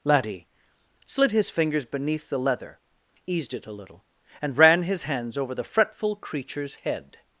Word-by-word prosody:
Laddie - - +1 0.6
slid 275 -3 +3
his 215 -2 +4
fingers 155 -4 0
beneath 145 +5 -4
the 135 - -2
leather, 130 -1 -3 0.5
eased 170 -8 -3
it - - -8
a - - -10
little, 100 -2 -16 0.4
and 145 -3 -4
ran 160 +3 +9
his 185 0 +1
hands 125 -4 -4
over 135 -2 -3
the - - -5
fretful 215 -1 0
creature's 145 -6 -7
head. - - -6
150 Hz, 160 wpm, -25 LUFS, 135-180 Hz, 0.6 s, ran